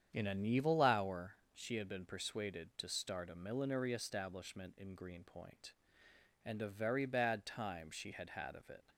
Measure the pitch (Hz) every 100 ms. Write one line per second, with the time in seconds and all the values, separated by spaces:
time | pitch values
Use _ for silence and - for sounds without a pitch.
0 | _ 127 101 98 107 127 151 160 139 110
1 | 98 90 90 - _ - - 113 101 98
2 | 90 95 - 113 104 90 80 - - -
3 | - 92 87 85 95 123 139 131 127 117
4 | - 104 95 92 - 98 92 - 98 90
5 | 90 87 87 87 90 - - - _ -
6 | - - - _ - 110 107 98 110 131
7 | 135 127 120 110 - - 104 87 80 -
8 | 98 98 87 - 71 - - - _